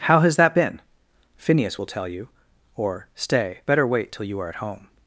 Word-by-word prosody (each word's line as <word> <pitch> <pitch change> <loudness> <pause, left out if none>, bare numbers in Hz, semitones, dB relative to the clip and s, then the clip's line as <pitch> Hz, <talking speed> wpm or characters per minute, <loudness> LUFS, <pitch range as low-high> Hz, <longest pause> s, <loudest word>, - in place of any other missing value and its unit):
"How 160 0 +7
has 170 -2 +5
that 165 0 +6
been?" 175 -2 +2 0.6
"Phineas - - +1
will - - -7
tell - - -7
you. 90 0 -10 0.5
Or, - - -5
stay 90 -1 -1
better 145 0 +4
wait 120 -2 -1
till 105 - -8
you 100 0 -7
are 90 - -6
at 85 - -11
home." 105 -2 -9
120 Hz, 200 wpm, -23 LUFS, 95-160 Hz, 0.6 s, How